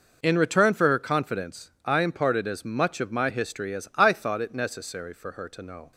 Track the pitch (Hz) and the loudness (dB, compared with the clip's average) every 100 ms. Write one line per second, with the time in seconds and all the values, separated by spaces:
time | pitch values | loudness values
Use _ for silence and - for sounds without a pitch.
0 | _ _ 160 170 160 190 214 - 160 135 | _ _ 2 4 4 6 4 6 4 4
1 | - 151 139 104 87 - - _ - 147 | 2 0 0 -4 -6 -12 -20 _ -2 0
2 | 170 - 143 117 104 98 110 117 170 - | 0 0 0 2 -2 -6 -6 0 -2 -2
3 | 110 120 131 117 107 - 98 98 - - | -4 -2 -2 -2 -6 -6 -6 -6 -8 4
4 | 214 - 117 107 117 123 120 - - 92 | 4 4 -4 -4 -4 -4 -6 -6 -10 -10
5 | 87 87 95 92 87 - 92 90 78 | -12 -12 -14 -12 -12 -12 -14 -14 -16